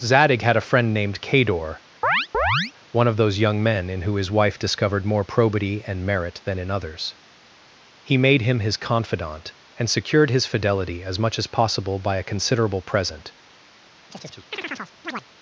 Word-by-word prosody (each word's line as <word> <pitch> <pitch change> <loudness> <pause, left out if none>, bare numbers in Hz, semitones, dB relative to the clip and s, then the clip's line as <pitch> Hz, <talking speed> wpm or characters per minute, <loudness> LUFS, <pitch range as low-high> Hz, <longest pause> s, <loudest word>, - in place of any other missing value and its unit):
Zadig 130 0 +5
had 115 0 +4
a - - +2
friend 120 -1 +2
named 100 -3 -2
Cador, 85 - +1 1.1
one 120 +1 +3
of 115 -3 +1
those 105 -3 +2
young 105 -1 +2
men 110 -5 +1
in 95 -1 -6
who 105 +2 -2
his 100 -1 -3
wife 105 -2 +2
discovered 100 -2 -1
more 105 -1 0
probity 105 -1 0
and 95 -2 -6
merit 95 -4 -3
than 95 -2 -4
in 90 +1 -8
others. 95 -6 -5 0.9
He 135 - +2
made 135 0 +6
him 125 +1 +1
his 105 -1 -1
confidant, 85 -9 -4 0.2
and 120 -3 -2
secured 150 +6 +3
his 130 +1 +2
fidelity 100 -6 -2
as 95 +1 -6
much 115 0 -1
as 110 - -2
possible 100 -4 -1
by 100 -1 -2
a 95 - -4
considerable 100 0 0
present. - - -4
105 Hz, 155 wpm, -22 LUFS, 95-115 Hz, 1.1 s, made